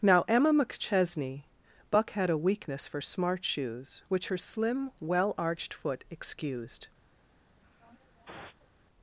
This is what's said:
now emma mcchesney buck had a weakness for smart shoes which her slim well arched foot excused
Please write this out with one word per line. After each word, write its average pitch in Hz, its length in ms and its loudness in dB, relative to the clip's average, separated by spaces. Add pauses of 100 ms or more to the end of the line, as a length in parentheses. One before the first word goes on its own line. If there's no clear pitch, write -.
now 185 240 8
emma 262 240 6
mcchesney 170 920 0 (480)
buck 214 200 4
had 185 180 0
a 160 80 2
weakness 160 500 -2
for 143 140 -6
smart 180 420 -2
shoes 127 640 -6
which 185 180 -2
her 180 100 -2
slim 254 640 -2
well 180 380 2
arched 165 340 -4
foot - 380 -6
excused 127 760 -8 (2250)